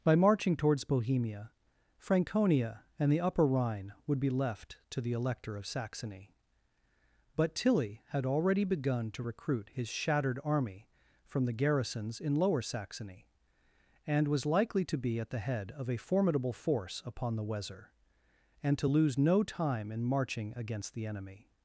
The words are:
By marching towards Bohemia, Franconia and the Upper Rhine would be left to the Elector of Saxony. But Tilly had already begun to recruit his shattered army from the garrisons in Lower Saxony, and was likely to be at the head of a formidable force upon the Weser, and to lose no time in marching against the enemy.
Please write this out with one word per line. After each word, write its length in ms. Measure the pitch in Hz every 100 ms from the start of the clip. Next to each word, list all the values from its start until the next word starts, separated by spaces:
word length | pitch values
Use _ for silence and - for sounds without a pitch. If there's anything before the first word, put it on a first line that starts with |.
By 120 | 165
marching 420 | 160 190 214 190 156
towards 260 | 151 143
Bohemia, 680 | - 135 113 131 113 104 107 _ _ _ _ _
Franconia 840 | - 190 180 214 208 143 113 - _ -
and 140 | 143
the 80 | 151
Upper 260 | 175 -
Rhine 480 | 147 131 120 104 98 - -
would 120 | 139
be 120 | 135
left 460 | 127 135 107 - - _
to 100 | -
the 120 | 117
Elector 440 | 117 127 120 -
of 120 | 101 101
Saxony. 680 | 139 110 - 113 95 95 _ _ _ _ _ _ _ _ _ _
But 180 | - 156
Tilly 480 | - 254 220 107 110 _
had 160 | 143
already 380 | 131 143 180 196
begun 480 | 196 180 135 123 110
to 120 | -
recruit 500 | 120 - - 113 104
his 160 | - 117
shattered 500 | - - 147 135 127
army 420 | 151 151 120 95 - _ _ _
from 220 | _ 139 123
the 60 |
garrisons 680 | 113 143 143 117 117 107 117
in 140 | 160
Lower 260 | 143 190 151
Saxony, 680 | - 117 98 - 104 92 _ _ _ _ _ _ _ _
and 220 | - 147 147
was 180 | 147
likely 400 | 147 170 226 196
to 140 | 180 143
be 200 | 120 117
at 120 | 113
the 80 | 120
head 340 | 101 120 95
of 140 | 147 123
a 80 | 120
formidable 560 | - 190 190 147 127
force 480 | 110 - 127 92 -
upon 320 | - - 120
the 100 | 113
Weser, 400 | 107 107 98 95 101 _ _ _ _ _ _ _
and 140 | 143 143
to 100 | 143
lose 300 | 147 156 127
no 280 | 147 190
time 460 | 214 - 156 117 104
in 140 | 113
marching 480 | 120 139 127 - 107 120
against 340 | 110 110 -
the 140 | 117 107
enemy. 420 | 104 95 98 _ _